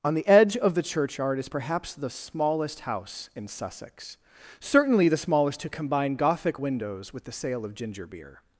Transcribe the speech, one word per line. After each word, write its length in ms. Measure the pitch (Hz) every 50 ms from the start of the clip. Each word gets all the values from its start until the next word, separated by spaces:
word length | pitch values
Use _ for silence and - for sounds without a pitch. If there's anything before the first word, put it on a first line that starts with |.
| -
On 120 | 147 160
the 120 | 156 -
edge 300 | 202 196 208 220 202 196
of 160 | 247 - 196 165
the 80 | 175
churchyard 560 | 156 - - 165 143 139 - - 135 135 135
is 100 | 131 127
perhaps 480 | - - 143 120 143 165 175 - -
the 160 | - 147 143 123
smallest 720 | - - - - - 160 151 151 156 160 156 147 - -
house 480 | - 127 113 95 90 - - - - - _
in 140 | 120 104 101
Sussex: 680 | - - 110 92 - - - - _ - - - - _ _ _ _ - - - - _
certainly 480 | - - - 277 285 277 247 208 175 165
the 80 | 156
smallest 420 | 151 - - 160 147 147 143 139 -
to 80 | - 151
combine 460 | - - 156 139 143 139 139 139 139
Gothic 460 | 123 147 151 170 160 - 175 151 -
windows 560 | 139 139 135 120 110 104 98 95 98 - -
with 100 | 127 _
the 80 | -
sale 320 | 113 - - 135 123 120 107
of 100 | 104 104
ginger 320 | 113 120 110 101 98 90
beer. 360 | 82 95 85 71 69 65 - _ _ _